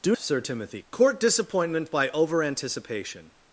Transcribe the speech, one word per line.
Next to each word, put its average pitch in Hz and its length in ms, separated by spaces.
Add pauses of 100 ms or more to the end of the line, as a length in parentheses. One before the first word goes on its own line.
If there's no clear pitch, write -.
"Do," 202 140
Sir 147 300
Timothy 113 500
"court 247 280
disappointment 170 680
by 135 220
over 160 320
anticipation. 110 880 (220)